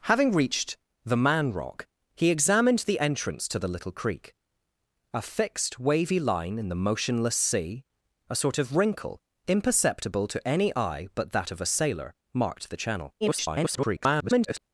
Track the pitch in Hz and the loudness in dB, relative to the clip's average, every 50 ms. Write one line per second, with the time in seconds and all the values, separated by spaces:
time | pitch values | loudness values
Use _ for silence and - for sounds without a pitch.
0 | - - 220 240 285 262 202 160 135 123 - - - - - _ _ _ _ _ | 2 2 4 4 4 4 4 4 2 2 0 -4 -4 -6 -10 _ _ _ _ _
1 | _ 113 123 117 123 143 156 160 151 131 101 85 65 60 50 - - _ _ _ | _ 0 2 4 4 4 4 2 0 0 -2 -4 -6 -6 -10 -14 -16 _ _ _
2 | _ _ _ - 165 170 170 156 - - 202 220 240 247 247 220 - - 202 - | _ _ _ 2 2 2 4 4 4 4 4 6 6 4 4 2 2 -2 0 0
3 | 147 147 143 - - - 76 - - - - 110 98 90 90 87 - 92 - - | 0 0 0 -2 -4 -6 -4 -4 -6 -4 -2 -2 -2 -2 -4 -4 -6 -8 -10 -4
4 | - 113 92 - - - _ _ _ _ _ _ _ _ _ _ _ _ _ _ | -4 -4 -4 -4 -10 -20 _ _ _ _ _ _ _ _ _ _ _ _ _ _
5 | _ _ - 120 - - - - 220 196 _ - - - - - 123 139 147 160 | _ _ -8 -8 -8 -4 -2 -2 -2 -2 _ -4 -4 -4 -6 0 2 2 4 4
6 | 170 156 185 180 151 120 95 85 82 87 104 113 110 92 87 90 92 101 107 - | 2 2 0 2 2 2 0 0 0 -4 -4 -4 -4 -2 -2 0 2 2 0 0
7 | - - 123 117 113 117 - - - - - 101 82 85 104 127 - _ _ _ | 0 0 0 2 2 2 2 0 0 2 0 0 -2 -2 -8 -10 -12 _ _ _
8 | _ _ _ _ _ _ 127 - - 139 - - 139 117 135 165 202 220 202 - | _ _ _ _ _ _ -4 -2 -2 0 0 0 -2 0 2 2 2 2 0 -4
9 | - - - - _ _ _ _ _ - 185 208 - 254 226 - - 147 - - | -8 -10 -10 -10 _ _ _ _ _ 0 0 2 2 2 2 4 2 2 0 0
10 | - 104 - 101 101 104 - - - 123 143 175 202 196 - 127 113 87 76 71 | -6 -2 -2 -2 -2 -2 -4 -4 -2 0 0 2 0 0 0 0 -2 -2 -2 -6
11 | 90 95 _ - - - - 110 92 - 95 82 90 - - - 160 147 104 78 | -8 -6 _ -4 -4 0 -2 -2 -2 -2 -6 -4 -2 -2 0 0 0 0 -2 -4
12 | 65 65 - _ _ _ - 127 117 92 - - - - 85 - - 117 110 92 | -6 -12 -14 _ _ _ -2 0 0 0 -2 -8 -12 -12 -10 -6 -4 -4 -4 -4
13 | 76 69 _ _ 214 208 - - - - 78 - 165 - - - - - 185 - | -6 -10 _ _ -2 0 0 0 -2 -2 -2 -2 -2 -2 -2 -2 -2 -2 -2 0
14 | - 135 147 151 143 - 247 247 226 - - - _ _ | 0 0 0 2 0 2 2 2 2 0 -4 -8 _ _